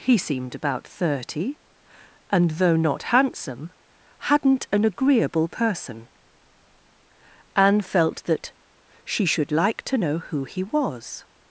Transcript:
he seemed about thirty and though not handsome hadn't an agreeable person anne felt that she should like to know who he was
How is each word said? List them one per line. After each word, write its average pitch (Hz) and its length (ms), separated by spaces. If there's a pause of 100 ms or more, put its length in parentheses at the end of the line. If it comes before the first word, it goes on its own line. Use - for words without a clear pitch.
he 247 140
seemed 127 380
about 135 320
thirty 160 720 (720)
and 175 200
though 170 240
not 160 380
handsome 170 580 (600)
hadn't 269 400
an 208 120
agreeable 214 640
person 165 640 (1500)
anne 202 260
felt 165 420
that - 280 (540)
she - 200
should 143 260
like 170 320
to - 160
know 160 180
who 147 280
he - 180
was 196 600 (240)